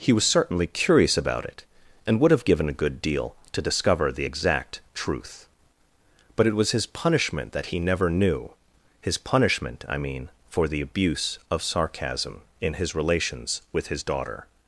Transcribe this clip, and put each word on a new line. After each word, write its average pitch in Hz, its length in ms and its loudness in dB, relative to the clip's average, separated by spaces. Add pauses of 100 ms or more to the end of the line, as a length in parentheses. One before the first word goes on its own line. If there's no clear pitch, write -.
He 131 120 4
was 107 120 4
certainly 90 400 2
curious 113 500 4
about 62 300 -2
it, - 160 -14 (460)
and 113 120 2
would 160 120 6
have 160 120 4
given 80 240 4
a 71 160 -4
good 69 200 -2
deal 67 320 -4 (160)
to - 100 -4
discover 80 500 0
the 69 140 -6
exact 69 560 -2 (140)
truth; - 560 -8 (880)
but 110 100 4
it 107 80 2
was 107 160 2
his 110 160 0
punishment 85 640 -2
that - 140 -4
he 90 160 -4
never 90 280 2
knew, 82 440 2 (480)
his - 160 -2
punishment, - 720 0
I 65 80 -2
mean, 69 340 -6 (160)
for 80 220 0
the 76 100 -2
abuse 80 600 -2 (120)
of 85 100 -2
sarcasm 65 840 -4 (180)
in 78 140 -2
his 85 200 -4
relations 78 680 -2 (120)
with 80 140 -2
his 73 180 -6
daughter. 64 420 -6 (220)